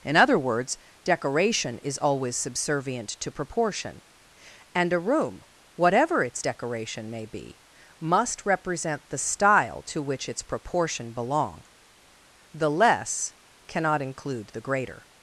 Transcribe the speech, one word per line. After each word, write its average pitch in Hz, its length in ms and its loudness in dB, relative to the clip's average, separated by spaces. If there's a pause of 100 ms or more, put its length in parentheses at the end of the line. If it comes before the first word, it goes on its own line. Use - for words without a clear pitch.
In 143 120 -2
other 226 240 8
words, 127 380 0 (260)
decoration 156 760 2
is 139 180 -6
always 135 380 0
subservient 131 720 -4
to - 220 -8
proportion; - 680 -4 (720)
and 175 180 2
a 175 80 2
room, 190 460 0 (300)
whatever 202 480 4
its 123 180 -4
decoration 117 720 -6
may 113 140 -8
be, 80 340 -12 (400)
must 180 460 0
represent 175 640 -2
the 147 80 -6
style 143 680 2
to - 180 -6
which 139 280 -4
its - 140 -8
proportion 131 680 -4
belong. 120 540 -2 (880)
The 156 180 0
less 156 640 2 (320)
cannot 156 340 0
include 131 480 -8
the 117 120 -10
greater. 127 480 -6 (140)